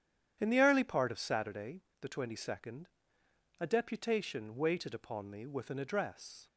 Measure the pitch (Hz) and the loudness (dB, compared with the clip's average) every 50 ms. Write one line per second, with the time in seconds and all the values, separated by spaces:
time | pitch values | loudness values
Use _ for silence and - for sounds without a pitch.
0 | _ _ _ _ _ _ _ _ 214 220 240 254 269 285 277 269 247 - - 147 | _ _ _ _ _ _ _ _ 0 4 6 8 8 8 8 6 4 4 2 2
1 | 131 117 113 - - - 131 110 107 110 95 104 104 117 165 190 _ _ _ _ | 2 2 0 -4 0 0 2 2 2 -2 -4 -6 -6 -8 -10 -12 _ _ _ _
2 | - 135 - 151 131 117 110 - - - 104 - - 120 110 139 175 _ _ _ | -10 -8 -4 -4 -4 -4 -4 -6 -4 -6 -6 -6 -8 -10 -10 -10 -12 _ _ _
3 | _ _ _ _ _ _ _ _ _ _ _ _ 175 - 226 233 233 - 226 - | _ _ _ _ _ _ _ _ _ _ _ _ 0 2 2 2 2 -2 -8 -6
4 | - - 226 214 175 - - 127 107 107 113 127 151 160 175 175 - 113 113 107 | 0 0 0 0 0 -4 -6 -6 -6 -6 -4 0 2 2 2 0 -4 -8 -8 -10
5 | - - 120 107 101 101 101 104 113 147 143 135 113 - 139 135 139 - 208 208 | -8 -6 -6 -6 -6 -8 -10 -10 -10 -6 -6 -8 -6 -4 -6 -6 -4 -2 -2 -2
6 | 170 107 87 - - - - - - _ _ | -2 -2 -8 -14 -16 -16 -16 -18 -20 _ _